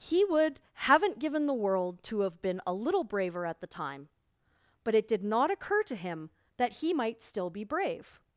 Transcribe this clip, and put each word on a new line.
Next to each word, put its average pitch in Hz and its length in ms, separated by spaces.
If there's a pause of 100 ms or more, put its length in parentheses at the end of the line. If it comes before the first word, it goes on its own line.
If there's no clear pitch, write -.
He 359 220
would 311 340 (140)
haven't 311 460
given 294 260
the 285 80
world 190 520
to 214 160
have 185 200
been 185 240
a 180 80
little 302 300
braver 180 420
at 165 160
the 175 60
time, 139 420 (760)
but 220 120
it 214 120
did 202 160
not 226 280
occur 415 320
to 269 120
him 165 360 (260)
that 247 200
he 330 180
might 233 280
still 180 300
be 208 140
brave. 294 580 (160)